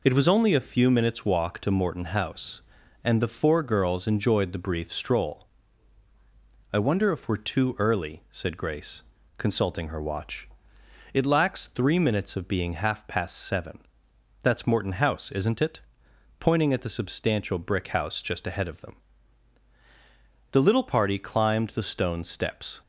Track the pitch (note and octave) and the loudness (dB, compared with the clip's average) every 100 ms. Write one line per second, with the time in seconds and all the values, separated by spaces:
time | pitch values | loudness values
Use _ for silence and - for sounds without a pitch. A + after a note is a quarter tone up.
0 | C#3 B2+ C#3+ G#3 A3+ D3 - - B2+ B2 | 4 4 4 4 4 2 0 2 4 4
1 | A#2 - G#2 F2+ E2+ - - G2 F2+ F2 | 2 -2 0 0 0 -4 0 0 0 -4
2 | E2+ G2+ E2+ - - - - - - _ | -4 -4 -4 -8 -14 -16 -20 -20 -20 _
3 | A#2 A2+ A2+ - D3+ E3 C3+ G#2+ F#2 F2+ | 0 0 0 0 2 2 2 0 2 0
4 | A2 G#2+ A#2 G#2+ F#2+ F2+ F#2 E2+ E2+ - | 0 0 2 2 2 -4 -4 -4 -4 -8
5 | - A#2+ D#2 - - _ _ _ _ _ | -2 0 0 -8 -20 _ _ _ _ _
6 | _ _ _ _ _ - _ G#2 A2 F3+ | _ _ _ _ _ -20 _ 0 2 2
7 | G#3+ D#3 - G#2 - - C3 A#2+ G#2+ G#2+ | 2 0 -2 -2 0 0 0 2 2 2
8 | D#2 D#2+ _ - F#2+ - E2+ D2+ - - | -2 -10 _ -6 -6 -4 -6 -6 -8 -12
9 | - _ _ - G#2+ - F#2+ F2 D#2 D#2+ | -14 _ _ -4 -2 0 0 -2 -6 -6
10 | D2+ D2 - - - - _ - - - | -4 -6 -8 -14 -16 -20 _ -20 -20 -20
11 | - C3+ C3+ C#3+ F3+ - - - C3 F3 | -4 -2 2 2 2 -2 -8 0 2 4
12 | D3+ G#2 - F#2+ F2 F#2 F2 E2 G#2+ G#2+ | 2 2 -2 -8 -2 0 0 -2 -2 -2
13 | - F#2 F2 - - F#2+ D#2+ - - _ | -4 -4 -4 -8 -4 -4 -4 -16 -20 _
14 | _ _ _ _ B2+ A#2 - A2+ G2 F#2 | _ _ _ _ 0 2 2 0 0 0
15 | C#3 G2+ - G2+ G2+ A2+ D#3+ - - _ | 0 0 -4 -2 -2 0 -2 -4 -20 _
16 | _ _ _ _ - E3 D3+ B2+ A2+ - | _ _ _ _ 2 4 2 2 -2 -6
17 | F#2+ - A2+ G#2+ - F2+ F2+ F#2+ - F2+ | -4 -2 0 0 -2 -6 -2 -2 0 -2
18 | D2+ - - F2 F#2 G2+ F2 D#2 - - | -2 -6 -6 -6 -6 -4 -6 -6 -18 -20
19 | _ _ _ _ _ _ _ _ _ - | _ _ _ _ _ _ _ _ _ -20
20 | - _ _ _ _ C#3 D3+ B3+ - B2 | -20 _ _ _ _ 4 6 4 2 2
21 | G2+ G2 - A2+ A2 A2 A2 - G#2 - | 2 0 -2 2 2 2 0 -4 -6 -2
22 | F2+ E2+ E2+ - - - - - | -2 -2 -6 -4 -4 -4 -12 -12